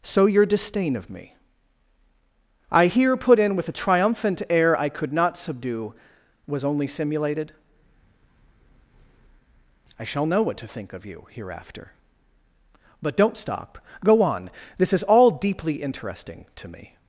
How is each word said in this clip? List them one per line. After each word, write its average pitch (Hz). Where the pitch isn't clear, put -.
"So 196
your 208
disdain 196
of 98
me," 87
I 175
here 254
put 247
in 202
with 170
a 160
triumphant 190
air 165
I 147
could 143
not 170
subdue, 120
"was 139
only 143
simulated? 151
I 113
shall 147
know 180
what 143
to 113
think 101
of 92
you 90
hereafter. -
But 151
don't 202
stop, -
go 220
on, 98
this 185
is 185
all 233
deeply 160
interesting 117
to -
me." -